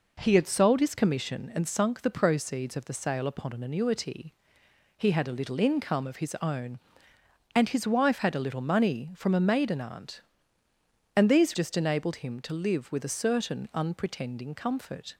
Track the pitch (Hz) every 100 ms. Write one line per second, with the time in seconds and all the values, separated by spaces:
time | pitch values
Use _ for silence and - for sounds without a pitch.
0 | _ - 226 196 160 - 196 262 294 -
1 | 196 135 - 127 - - 170 - 214 240
2 | 254 - 180 151 - 131 127 143 - 135
3 | 151 131 135 - 135 117 123 156 240 226
4 | - - 156 _ _ _ _ _ _ _
5 | 214 165 135 123 131 131 240 302 - 147
6 | 135 127 156 - 165 139 123 123 _ _
7 | _ _ _ _ _ 233 226 254 214 233
8 | 277 247 185 143 131 127 127 196 220 120
9 | 143 185 185 185 185 240 269 151 117 -
10 | - - _ _ _ _ _ _ _ _
11 | _ - 208 294 330 - 165 180 156 151
12 | 143 - 131 120 - 160 196 165 127 143
13 | 139 - 226 240 - 127 131 160 160 170
14 | 185 - 123 123 123 151 240 262 - 87
15 | -